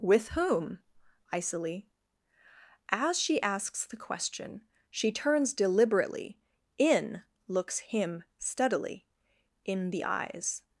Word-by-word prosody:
"With 215 +2 +5
whom?" 345 +3 0 0.5
icily. 175 +3 -3 1.0
As 350 +1 +2
she 340 -2 +3
asks 200 -1 -1
the 235 - -13
question 215 - -5 0.3
she 220 - +1
turns 285 +3 +2
deliberately 210 -1 +3 0.4
in 255 - +3 0.3
looks 185 -1 -1
him 175 -7 -3 0.2
steadily 265 - -1 0.6
in 190 -2 -2
the 180 -3 -3
eyes. - - -2
210 Hz, 100 wpm, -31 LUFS, 185-260 Hz, 1.0 s, With